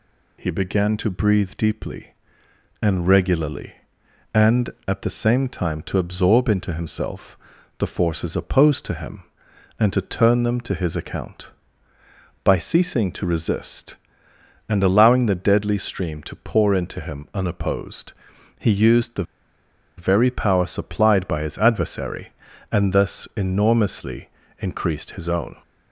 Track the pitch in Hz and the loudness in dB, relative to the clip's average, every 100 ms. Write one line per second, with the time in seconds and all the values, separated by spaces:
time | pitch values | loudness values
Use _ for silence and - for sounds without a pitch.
0 | _ _ _ _ 95 85 92 104 104 107 | _ _ _ _ -4 -2 -2 0 0 0
1 | 107 92 104 104 98 - 110 107 - - | -2 0 2 2 0 0 -2 -2 -8 -10
2 | - _ _ _ _ _ _ _ 107 92 | -14 _ _ _ _ _ _ _ 0 2
3 | 85 95 92 82 76 71 - - _ _ | 4 4 4 0 -2 -6 -12 -18 _ _
4 | _ _ _ 110 110 123 120 - - 98 | _ _ _ 2 4 4 0 -6 -4 -2
5 | 92 - 113 127 131 - 85 78 - 95 | -2 0 2 2 0 -4 -4 -4 -2 -2
6 | 87 90 92 117 127 98 - 80 82 - | -2 0 4 4 2 -2 -2 -6 -6 -4
7 | 58 - - - - - _ _ - - | -6 -6 -16 -20 -20 -20 _ _ -6 0
8 | 87 80 82 85 - 131 151 139 - 82 | 0 0 -2 -4 0 4 4 2 -4 -6
9 | 76 - - _ _ _ _ _ 107 95 | -8 -12 -18 _ _ _ _ _ 0 0
10 | - - 117 123 120 120 - 85 87 85 | -4 2 2 4 0 -2 -4 -2 -2 -2
11 | - 82 60 - - _ _ _ _ _ | -6 -8 -8 -12 -18 _ _ _ _ _
12 | _ - _ _ - 92 - 170 175 - | _ -20 _ _ 2 2 2 0 2 0
13 | 98 - 90 82 - 80 - - - - | -2 -2 -2 0 0 -4 -4 -8 -12 -20
14 | _ _ _ _ _ _ - 104 92 98 | _ _ _ _ _ _ -2 0 4 6
15 | 113 127 117 92 104 104 104 104 - - | 6 4 2 0 2 2 2 -4 -4 -6
16 | 85 76 - - - 110 104 95 90 - | -6 -6 -12 -14 -2 0 2 0 -2 -6
17 | 78 71 73 101 90 80 80 64 - - | -8 -10 -8 -4 -4 -4 -4 -4 -6 -10
18 | - _ - - _ _ 120 101 110 120 | -12 _ -20 -20 _ _ 0 4 4 4
19 | 117 - 87 _ _ _ _ _ _ - | 0 -6 -8 _ _ _ _ _ _ -6
20 | - 101 123 - 107 92 90 - - - | 0 2 2 0 0 0 0 -4 -6 0
21 | 110 101 90 80 76 - 113 110 82 - | 2 2 0 -4 -4 0 0 0 -2 -2
22 | 65 50 - _ - - _ 107 98 98 | -6 -8 -12 _ -20 -20 _ 0 2 2
23 | 98 - - - 95 95 107 117 104 - | 2 -2 -4 -4 -2 2 2 4 2 -2
24 | 73 58 - _ _ _ 95 - 90 78 | -6 -10 -14 _ _ _ -6 -2 -4 -4
25 | - - 85 85 55 50 _ _ _ | -6 -6 -4 -4 -6 -14 _ _ _